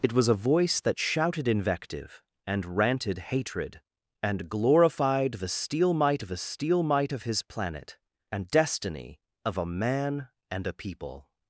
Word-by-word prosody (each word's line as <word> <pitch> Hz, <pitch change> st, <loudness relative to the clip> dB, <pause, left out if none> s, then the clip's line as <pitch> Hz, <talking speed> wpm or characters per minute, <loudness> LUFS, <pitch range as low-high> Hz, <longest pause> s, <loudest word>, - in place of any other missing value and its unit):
It 125 Hz, -3 st, +2 dB
was 125 Hz, -1 st, +5 dB
a 120 Hz, -, +7 dB
voice 150 Hz, -, +3 dB
that -, -, 0 dB
shouted 160 Hz, -3 st, +1 dB
invective 105 Hz, -4 st, -2 dB, 0.2 s
and 95 Hz, -2 st, -3 dB
ranted 105 Hz, -3 st, +2 dB
hatred 130 Hz, +9 st, -5 dB, 0.4 s
and 100 Hz, -4 st, -2 dB
glorified 135 Hz, +2 st, +4 dB
the 95 Hz, -4 st, -6 dB
steel 170 Hz, -, +1 dB
might 145 Hz, -4 st, +2 dB
the 95 Hz, -4 st, -7 dB
steel 170 Hz, -, 0 dB
might 140 Hz, -2 st, +1 dB
of 130 Hz, -, -5 dB
his 115 Hz, -4 st, -1 dB
planet 85 Hz, -, -7 dB, 0.4 s
and 95 Hz, -2 st, -4 dB
destiny 95 Hz, -, 0 dB, 0.3 s
of 95 Hz, -, -2 dB
a 85 Hz, -, -1 dB
man 130 Hz, +9 st, -2 dB, 0.2 s
and 95 Hz, 0 st, -5 dB
a -, -, -4 dB
people. 95 Hz, -2 st, -11 dB
120 Hz, 150 wpm, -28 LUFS, 95-145 Hz, 0.4 s, a